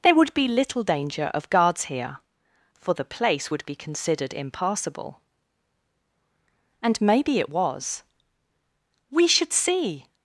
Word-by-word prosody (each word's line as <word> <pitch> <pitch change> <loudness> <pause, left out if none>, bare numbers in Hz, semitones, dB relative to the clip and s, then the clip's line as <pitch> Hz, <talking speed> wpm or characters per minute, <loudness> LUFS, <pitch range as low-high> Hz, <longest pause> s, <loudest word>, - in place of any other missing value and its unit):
There 355 -3 +8
would 325 0 +5
be 285 -4 +2
little 250 0 0
danger 150 -5 -2
of 150 - -5
guards 175 -2 +4
here, 130 -5 -7 0.5
for - - -2
the - - -7
place 140 - -1
would 150 -2 -5
be 145 - -9
considered 150 -2 -4
impassable 180 +9 -5 1.6
and 230 -1 +1
maybe 240 - +3
it - - -2
was - - -3 1.1
we 340 +4 +4
should 345 -1 +5
see! 325 - +1
185 Hz, 130 wpm, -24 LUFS, -, 1.6 s, There